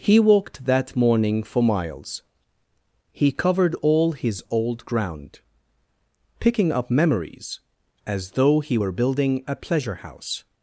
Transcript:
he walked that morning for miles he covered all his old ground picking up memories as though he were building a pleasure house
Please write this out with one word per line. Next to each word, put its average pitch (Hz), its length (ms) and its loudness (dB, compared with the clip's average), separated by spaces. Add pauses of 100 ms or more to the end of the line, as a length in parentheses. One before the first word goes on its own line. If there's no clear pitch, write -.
he 214 160 6
walked 208 460 2
that 131 300 0
morning 110 480 2
for - 180 -2
miles 87 600 -2 (880)
he 143 200 2
covered 180 520 0
all 160 300 2
his 117 360 -4
old 117 340 -2
ground 87 580 -6 (960)
picking 208 320 2
up 123 180 -4
memories 123 720 -2 (480)
as 95 240 -6
though 147 300 2
he 120 180 -2
were 98 160 0
building 131 560 -2
a 139 80 -6
pleasure 117 400 -4
house - 480 -14 (180)